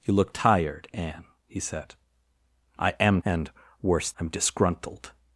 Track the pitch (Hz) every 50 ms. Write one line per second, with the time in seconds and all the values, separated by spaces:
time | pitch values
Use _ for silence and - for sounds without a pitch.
0 | _ - 98 101 95 - - - - 117 107 90 82 73 - - - - - 104
1 | 85 80 - - - _ _ _ _ _ - 98 - - - 78 - _ - _
2 | _ _ _ _ _ _ _ _ _ _ _ _ _ _ _ - 85 90 - _
3 | 101 104 101 90 - 101 87 85 76 - _ - - - _ _ - 92 87 78
4 | - - - - 85 82 - - - - - - 101 90 85 - - - - -
5 | - - _ _ _ _ _